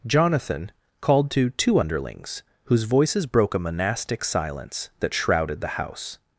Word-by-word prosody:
Jonathan 145 - +1 0.3
called 140 0 +4
to 130 -2 +2
two 225 - +3
underlings, 75 -6 -4 0.2
whose 120 -2 +3
voices 145 - +3
broke 115 -6 +2
a 95 - 0
monastic 85 +3 -3
silence 70 -5 -4
that - - -2
shrouded 80 -2 +1
the - - -5
house. - - -7
115 Hz, 140 wpm, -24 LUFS, -, 0.3 s, called